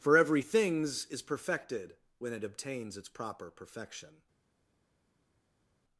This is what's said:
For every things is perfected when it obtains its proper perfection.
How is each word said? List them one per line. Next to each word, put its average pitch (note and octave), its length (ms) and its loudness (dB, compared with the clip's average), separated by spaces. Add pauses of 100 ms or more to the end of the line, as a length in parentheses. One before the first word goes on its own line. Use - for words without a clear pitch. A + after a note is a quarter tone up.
For D3 160 8
every D3+ 240 6
things D#3 680 0
is C3 140 -10
perfected C3+ 760 -6 (220)
when A#2+ 120 -6
it A2+ 100 -6
obtains A2 540 -8
its G2 140 -14
proper G2 420 -10
perfection. F2 720 -16 (1800)